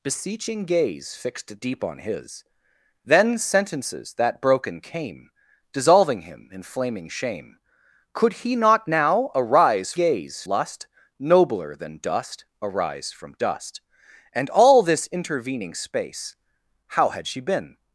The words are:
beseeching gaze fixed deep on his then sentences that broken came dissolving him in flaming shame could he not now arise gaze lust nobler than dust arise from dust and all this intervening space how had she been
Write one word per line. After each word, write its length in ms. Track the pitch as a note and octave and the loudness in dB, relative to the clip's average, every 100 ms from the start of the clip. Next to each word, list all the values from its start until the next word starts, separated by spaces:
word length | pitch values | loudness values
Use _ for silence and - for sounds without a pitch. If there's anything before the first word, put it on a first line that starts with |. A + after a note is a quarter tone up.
beseeching 600 | C#3 - F#3 A3 - A3 | -8 -8 -8 -8 -8 -8
gaze 500 | F3 F3 C3 D2 - | 0 2 2 -2 -12
fixed 440 | - B2+ - - G#2 | -8 -8 -8 -16 -8
deep 240 | B2+ B2+ | -6 -4
on 160 | F#2+ C#2+ | -6 -6
his 440 | G#2+ F2+ A#1 - _ _ _ _ _ _ | -6 -6 -8 -20 _ _ _ _ _ _
then 320 | - D#3+ A3+ A#3 | 4 6 6 0
sentences 800 | - G3 G3 D3+ - C2+ A1+ | 0 0 0 -6 -8 -10 -10
that 260 | - A#2 - | -2 -2 2
broken 400 | C3+ C3 - E2+ | 2 2 2 -10
came 480 | - E3 C#3 C#2 B1+ _ _ _ _ | -10 -10 -10 -12 -20 _ _ _ _
dissolving 500 | C3+ C3+ F#3 E3 A2 | 0 6 6 6 -2
him 280 | E2 B1+ - | -8 -18 -16
in 120 | F#2+ | -16
flaming 440 | F2+ C3 B2+ G#2+ D#2+ | -12 -6 -6 -6 -10
shame 520 | - B2+ F2 A#1 _ _ _ _ _ _ | -8 -6 -6 -14 _ _ _ _ _ _
could 200 | - A3+ - | 0 0 0
he 140 | A#3 | -4
not 320 | B3 A3 A3 D#3 | 2 4 4 2
now 420 | D#3+ D3+ G3 C4 | 0 2 0 0
arise 580 | C3+ A#2 D3 D#3 G#2 F#2+ | -2 4 6 6 2 -2
gaze 500 | E3+ E3+ A2+ C#2+ - F#2 | -2 0 0 -4 -14 -4
lust 400 | G2 D#3 - - _ _ _ | -2 -2 -10 -20 _ _ _
nobler 560 | C#3 F3+ E3 G#2 D2+ D2 | 4 4 4 0 -6 -10
than 240 | D#2 D#2+ | -12 -8
dust 460 | F2+ F#2+ C3 - _ _ | -4 -4 -4 -18 _ _
arise 520 | G#2 F#2+ E2 C#2+ - | -6 -4 -4 -6 -12
from 220 | - D2 | -14 -20
dust 480 | - A2 - - - _ _ _ - _ | -4 -4 -2 -10 -18 _ _ _ -20 _
and 160 | A#2+ C#3 | -6 0
all 320 | F#3+ B3 C4 | 6 8 8
this 240 | E3+ D#3 - | 6 0 -2
intervening 640 | F3+ E3+ C#3+ A#2+ C3 F2+ - | -8 -6 -6 -6 -8 -8 -12
space 600 | - B2 F2 - - _ _ _ _ _ _ | -6 -6 -6 -10 -14 _ _ _ _ _ _
how 220 | - C3 | 0 0
had 180 | F#2 D#2+ | 0 -10
she 120 | C3 | -8
been 380 | B2+ F3 A#2 _ _ | -4 -4 -6 _ _